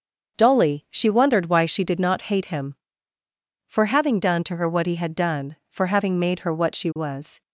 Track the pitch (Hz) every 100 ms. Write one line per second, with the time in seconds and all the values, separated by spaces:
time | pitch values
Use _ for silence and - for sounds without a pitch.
0 | _ _ _ - 233 269 160 147 _ -
1 | 220 208 277 220 170 170 165 - 180 170
2 | 180 185 - 202 - 151 139 139 _ _
3 | _ _ _ _ _ _ _ - 214 269
4 | 294 214 185 170 170 170 170 170 170 170
5 | 170 160 175 151 139 156 _ - 185 202
6 | 196 180 175 180 175 160 165 - 165 156
7 | 151 139 147 - _